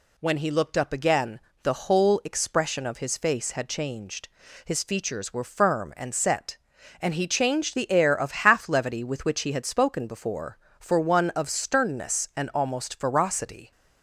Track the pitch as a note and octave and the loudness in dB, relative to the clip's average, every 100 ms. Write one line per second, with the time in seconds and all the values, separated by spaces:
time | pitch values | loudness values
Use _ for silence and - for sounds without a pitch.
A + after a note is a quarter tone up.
0 | _ _ D#3+ D#3 D#3 D3+ D#3 E3 C#3+ C#3 | _ _ -2 0 0 0 2 0 0 0
1 | D#3+ D#3 A#2 A2 _ _ C#3 B2+ - F#3+ | 4 4 2 -8 _ _ -2 -2 2 4
2 | G3 G3+ - - - E3 D#3 - C3 A2+ | 6 4 0 -4 0 0 0 -4 -6 -6
3 | B2+ - E3 B2+ - - B2 - D3 A#2 | -6 -2 0 -2 -4 -8 -6 -4 -4 -6
4 | G2 - - _ - - - D#3+ - G3 | -10 -14 -16 _ -20 -20 -6 -6 -2 -4
5 | - A#2 F#2+ A#2+ B2 - G3 B2+ E2+ - | -4 -6 -6 -8 -8 2 2 4 -4 -10
6 | B2+ - F#3+ C#3 - - _ _ - - | -6 -2 0 0 -4 -16 _ _ -20 -4
7 | F3 D#3+ F3+ - B3 D4 D4+ - - F#3 | -2 -2 -2 0 2 2 -2 -4 2 4
8 | D3+ C#3+ C3+ - G#3 - - C#3+ B2+ A#2 | 6 4 0 2 4 4 2 0 0 -6
9 | B2 C3+ D#3+ D3+ D3 C#3 - - C4+ - | -6 -2 -2 -2 -4 -4 -2 2 2 0
10 | A#2 A2+ A#2 F2 D#2 - _ _ - F3 | -8 -6 -6 -6 -8 -12 _ _ 0 2
11 | D#3+ F3 F3 - D3+ - - C4+ A#3 C3 | 4 4 2 -2 -4 -6 0 2 2 -2
12 | - - - - C#3+ D3 C3+ B2+ - - | -4 -4 -4 -6 -4 -2 -2 -4 -8 -4
13 | C3 C#3 F#3+ - - - - _ _ _ | 0 2 2 -2 -8 -12 -20 _ _ _